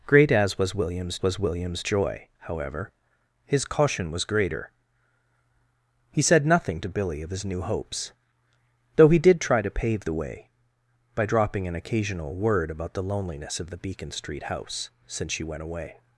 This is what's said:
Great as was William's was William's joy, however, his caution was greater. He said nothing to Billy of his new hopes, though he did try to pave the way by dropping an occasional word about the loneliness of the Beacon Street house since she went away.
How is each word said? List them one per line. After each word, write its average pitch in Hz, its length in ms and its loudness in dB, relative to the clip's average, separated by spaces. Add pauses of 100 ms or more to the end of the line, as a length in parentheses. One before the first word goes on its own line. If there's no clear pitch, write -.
Great 143 260 6
as 104 260 2
was 95 180 -2
William's 90 460 -4
was 92 180 0
William's 87 440 -4
joy, 92 440 -2 (120)
however, 76 520 -8 (540)
his 139 200 0
caution 101 460 0
was 85 120 -6
greater. 95 480 -2 (1400)
He 151 120 0
said 147 240 6
nothing 151 340 2
to 98 80 -8
Billy 87 340 -4
of 80 80 -10
his 95 140 -6
new 92 180 -4
hopes, - 500 -6 (840)
though 156 140 10
he 170 80 6
did 175 220 8
try 117 220 0
to 101 80 -2
pave 113 340 -2
the 80 100 -2
way 73 360 -6 (680)
by 110 100 0
dropping 104 420 0
an 87 80 -4
occasional 92 580 -4
word 92 360 0
about 80 240 -8
the 95 100 -4
loneliness 92 560 -6
of 85 100 -8
the 87 80 -10
Beacon 87 320 -10
Street - 340 -10
house - 460 -8 (160)
since - 260 -8
she - 120 -6
went 78 180 -8
away. 80 380 -10 (180)